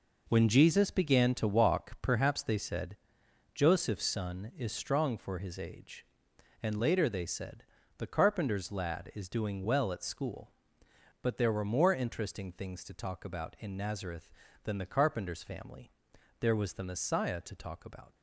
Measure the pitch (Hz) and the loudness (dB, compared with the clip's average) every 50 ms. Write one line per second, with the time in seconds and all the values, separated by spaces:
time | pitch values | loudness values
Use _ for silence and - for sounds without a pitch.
0 | _ _ _ _ _ - 117 117 113 110 101 131 151 170 156 196 202 - - 196 | _ _ _ _ _ 4 6 6 6 8 8 8 8 8 6 4 2 2 2 -2
1 | 170 143 139 127 123 123 123 - - 107 98 113 110 92 82 80 - - - - | 2 4 6 6 6 4 2 2 0 2 4 6 6 6 4 2 -2 -8 -12 -6
2 | - - 123 110 131 143 143 - - - 110 101 - - 95 85 87 90 98 _ | 0 0 2 2 2 2 0 -2 -2 -2 -2 -2 -2 -4 -4 -4 -4 -6 -10 _
3 | _ _ _ _ _ _ _ _ _ _ _ - 139 156 185 - - - 104 - | _ _ _ _ _ _ _ _ _ _ _ 4 4 6 6 4 2 -2 -2 -2
4 | - - - 107 92 90 90 92 98 117 - 170 123 104 - - - - 135 147 | -2 -4 -4 -4 -4 -4 -6 -6 -8 -10 -8 -6 -6 -6 -6 -6 -4 -2 0 0
5 | 160 139 117 104 - - 95 85 101 90 82 90 92 82 - 92 - - - - | 2 0 -2 -4 -6 -6 -6 -4 -6 -6 -6 -6 -8 -8 -10 -14 -16 -18 -18 -18
6 | _ _ _ _ _ _ _ - _ _ _ _ - 110 107 104 113 139 180 185 | _ _ _ _ _ _ _ -20 _ _ _ _ -4 -2 0 2 2 2 4 4
7 | 170 123 101 92 87 87 - - 92 98 - - - _ _ _ _ _ _ - | 2 2 0 -2 -4 -4 -6 -8 -8 -10 -10 -16 -20 _ _ _ _ _ _ -10
8 | 117 - - - 170 208 - - 156 123 107 98 92 - 104 98 90 85 82 90 | -10 -4 2 4 4 4 4 2 0 0 0 -2 -2 -4 -4 -2 -2 -2 -4 -4
9 | - - - 110 95 - - 117 110 104 98 95 95 104 127 143 123 98 90 - | -8 -10 -10 -10 -10 -4 -2 -2 -2 -2 -2 -2 -2 0 0 2 0 0 -2 -4
10 | - - - - 139 120 - - - _ _ _ _ _ _ _ - _ _ _ | -6 -10 -6 -6 -6 -6 -6 -8 -14 _ _ _ _ _ _ _ -20 _ _ _
11 | _ - _ _ - 127 117 - 120 113 107 107 104 101 110 131 165 190 185 131 | _ -20 _ _ -4 -4 0 2 2 2 4 2 0 0 2 4 4 4 4 2
12 | 127 117 - - 107 - - - 98 92 - - 98 92 92 90 - - 95 - | -2 -4 -2 -4 -6 -4 -4 -8 -8 -8 -6 -6 -6 -6 -6 -8 -10 -14 -12 -8
13 | - 95 92 - - 92 85 85 80 - - _ - 104 95 95 101 107 107 95 | -6 -6 -6 -6 -10 -8 -6 -6 -8 -8 -10 _ -10 -8 -6 -4 -4 -4 -4 -4
14 | 101 90 82 80 - _ - - - - - _ _ - 101 98 92 - - 135 | -6 -8 -8 -8 -12 _ -20 -20 -20 -20 -20 _ _ -6 -4 -4 -4 -2 0 2
15 | 143 156 - 117 98 87 85 - - - 90 90 - - 120 123 123 - _ _ | 2 2 0 -2 -4 -4 -6 -8 -8 -10 -10 -10 -10 -12 -14 -16 -16 -20 _ _
16 | _ _ - - _ _ _ _ - 117 110 107 104 98 - - 95 92 90 - | _ _ -20 -20 _ _ _ _ 2 2 2 2 0 -2 -4 -6 -6 -6 -6 -6
17 | - - - 185 214 147 92 85 - - 95 - - 90 80 - - - - - | -4 -2 -2 -2 0 -2 -4 -4 -6 -10 -14 -10 -8 -10 -10 -10 -12 -16 -16 -16
18 | - - _ _ | -18 -20 _ _